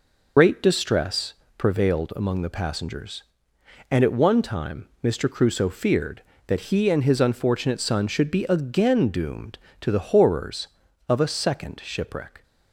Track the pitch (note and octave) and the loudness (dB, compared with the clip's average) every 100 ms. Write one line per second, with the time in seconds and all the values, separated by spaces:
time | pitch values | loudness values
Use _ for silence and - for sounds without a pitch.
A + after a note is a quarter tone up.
0 | _ _ _ C#3 F3 - G3 F3+ - F#2+ | _ _ _ 6 6 6 0 0 0 0
1 | E2+ - - - _ - G#2+ F#2+ G2 D#2+ | 0 -6 -8 -16 _ -2 -2 2 2 2
2 | E2 - G2 F#2 E2+ - E2+ - E2 C#2+ | -2 -4 -4 -2 -4 -4 -6 -6 -10 -10
3 | - - _ _ _ _ _ - - C3 | -14 -16 _ _ _ _ _ -20 -2 2
4 | B2+ A#2 E3+ A#3 - G2 D2+ D2 - _ | 4 4 4 2 0 -4 -6 -10 -16 _
5 | A#2+ - C3+ - A#2+ - F#2+ - G#3+ A#2 | -4 -2 -4 2 0 2 -2 0 0 0
6 | D2+ - _ _ - F#3+ - G3 G#3 D#3+ | -2 -14 _ _ -4 -4 0 0 2 2
7 | C3+ C3 B2 A#2 B2+ A#2+ C3+ A#2 - G#2+ | 2 2 2 2 -2 0 -2 -4 -2 -2
8 | G#2 - D3+ F#3 A3 F3 C3 D3 A3+ B3+ | -2 -2 0 0 0 -2 0 0 2 2
9 | B2+ F2+ D#2 A#1 A#1 - - _ - G2+ | 2 0 -4 -8 -12 -16 -20 _ -2 -2
10 | - G#3 C#3 D#2 - - - _ _ _ | 2 4 6 2 -6 -12 -14 _ _ _
11 | - B2 D3+ - E3+ C#3 - - - - | -2 0 0 -2 -4 -4 -10 -14 -10 -8
12 | F2 - - - _ _ _ | -8 -10 -14 -20 _ _ _